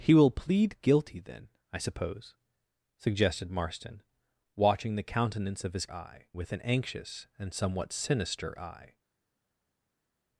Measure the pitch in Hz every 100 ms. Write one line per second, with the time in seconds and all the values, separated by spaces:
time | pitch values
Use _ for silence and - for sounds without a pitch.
0 | - 156 139 - - 190 214 - - 147
1 | - 95 92 58 - _ _ - - -
2 | 87 101 - _ _ _ _ _ _ _
3 | - 101 98 - 90 92 85 - - 98
4 | _ _ _ _ _ - 104 101 113 104
5 | - 117 117 107 98 98 95 92 - 87
6 | 55 - _ 87 87 104 - 127 - -
7 | - - - - 98 - 98 92 - -
8 | - 135 90 - 80 - 85 - - _
9 | _ _ _ _ _ _ _ _ _ _
10 | _ _ _